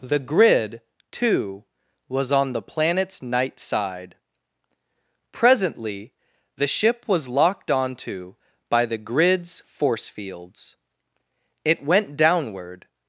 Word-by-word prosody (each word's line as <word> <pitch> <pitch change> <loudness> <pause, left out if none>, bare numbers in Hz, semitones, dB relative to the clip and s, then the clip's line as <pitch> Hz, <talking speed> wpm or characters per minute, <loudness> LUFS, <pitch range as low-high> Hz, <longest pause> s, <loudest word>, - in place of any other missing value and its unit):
The 145 +3 -1
grid, 130 - +3 0.3
too, 105 - -1 0.5
was 135 +1 -2
on 135 -2 +2
the - - -3
planet's 175 +4 -1
night 125 +1 -2
side. 90 -3 -4 1.2
Presently 135 - +1 0.5
the 145 - +1
ship 230 - +1
was 170 - 0
locked 165 +9 +1
onto 120 -8 -3 0.4
by 120 0 +3
the 115 -1 -4
grid's 170 +10 0
force 130 -7 -2
fields. 95 -3 -13 0.9
It 155 -2 +2
went 175 -1 +2
downward. 110 - 0
135 Hz, 105 wpm, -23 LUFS, 110-170 Hz, 1.2 s, grid